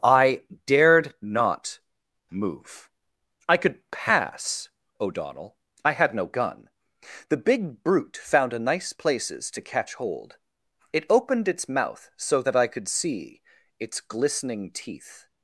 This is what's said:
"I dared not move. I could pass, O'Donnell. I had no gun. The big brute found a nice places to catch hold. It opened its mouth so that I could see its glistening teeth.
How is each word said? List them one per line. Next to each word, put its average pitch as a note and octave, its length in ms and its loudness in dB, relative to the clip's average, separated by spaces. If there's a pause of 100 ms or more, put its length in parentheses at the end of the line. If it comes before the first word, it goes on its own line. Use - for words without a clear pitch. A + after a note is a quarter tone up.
"I C3 400 6 (220)
dared D#3 560 6
not G#2 580 -2 (500)
move. F2+ 600 -8 (580)
I E3+ 100 6
could - 340 -4
pass, - 800 -2 (300)
O'Donnell. E2 580 -8 (260)
I D3+ 80 2
had D3+ 240 0
no F#2+ 100 -2
gun. F#2+ 440 -6 (600)
The D#3 80 2
big F#3+ 460 -2
brute - 340 0
found C3 360 2
a A#2 60 -6
nice C#3+ 340 -4
places A2 600 -4
to - 100 -10
catch - 340 -6
hold. D2+ 420 -10 (540)
It D#3 180 -2
opened A#3 380 4
its F3+ 200 -4
mouth B2 480 -4
so C3+ 260 0
that B2+ 140 -2
I B2 120 4
could G#2+ 200 -8
see F#2 540 -6 (360)
its - 220 -10
glistening A#2 720 -4
teeth. - 560 -16 (160)